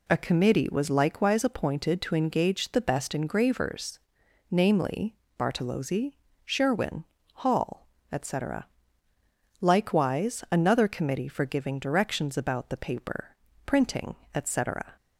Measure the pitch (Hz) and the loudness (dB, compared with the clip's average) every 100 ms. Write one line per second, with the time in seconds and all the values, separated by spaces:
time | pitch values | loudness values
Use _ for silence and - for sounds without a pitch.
0 | - 175 - 170 202 185 - 139 147 139 | 0 -2 4 4 6 4 2 -2 0 2
1 | 147 - 202 220 254 - 147 143 - 180 | 2 2 2 2 0 -2 -2 -2 -2 -2
2 | - 165 156 165 175 196 - 247 - 131 | 0 0 0 2 0 0 -2 -2 0 -2
3 | - 151 156 208 247 - 71 - - - | -2 -4 -2 2 0 0 -4 -4 -12 -14
4 | _ _ _ _ _ 175 185 208 - - | _ _ _ _ _ 2 4 4 0 -4
5 | 220 _ _ - 123 - 123 123 135 185 | -6 _ _ -4 -4 -2 -6 -6 -4 -4
6 | 277 _ _ _ - - 269 220 - - | -4 _ _ _ -8 0 2 2 -2 -6
7 | - _ _ - 262 214 - - _ _ | -12 _ _ -4 0 2 0 -8 _ _
8 | _ 147 - 135 123 60 - _ _ _ | _ -8 -6 -6 -4 -8 -12 _ _ _
9 | _ _ _ _ _ _ 180 185 214 170 | _ _ _ _ _ _ 4 4 4 0
10 | 131 135 220 - - 170 170 240 214 - | 2 0 -2 -6 0 2 4 4 2 0
11 | 151 135 135 - 139 147 135 135 139 165 | -2 -2 -6 -4 -2 -2 -4 -6 0 0
12 | 208 - 147 139 139 123 - 131 - 123 | 0 -2 -2 -2 -2 -4 -4 -8 -6 -6
13 | - - - _ _ _ - 277 254 - | -6 -10 -12 _ _ _ 0 2 2 -2
14 | - - _ 143 - - 120 - - - | -8 -12 _ -6 -4 -2 -2 -4 -10 -16
15 | _ | _